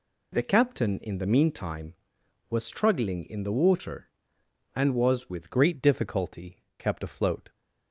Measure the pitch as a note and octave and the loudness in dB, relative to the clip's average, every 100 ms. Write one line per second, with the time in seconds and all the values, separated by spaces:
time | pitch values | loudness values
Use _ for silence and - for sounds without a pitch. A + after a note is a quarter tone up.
0 | _ _ _ - - G#3 B3 - A2+ G2 | _ _ _ -6 2 2 2 0 -2 -2
1 | - F#2+ F#2+ B2 D#3 - E2+ D#2+ D#2 - | -4 -4 2 4 2 -2 -8 -6 -10 -16
2 | _ _ _ _ _ A2+ - - G#3+ E3+ | _ _ _ _ _ -2 -2 0 0 2
3 | G#2 F2+ - G#2 G2+ A2+ F3+ F3+ - C#2 | -2 -2 -6 -6 -2 2 2 2 -4 -12
4 | - _ _ _ _ _ _ - C#3 B2 | -14 _ _ _ _ _ _ -2 0 2
5 | B2 B2+ - F2 - B2 D#3 C#3+ C#3+ C3+ | 2 0 -4 -10 -4 2 2 4 2 2
6 | G#2 G2+ F2+ - F2 - _ _ G#2+ - | -2 -2 -4 -8 -14 -16 _ _ -4 -4
7 | F#2 - G2 E2+ - _ _ _ _ | -8 0 0 0 -8 _ _ _ _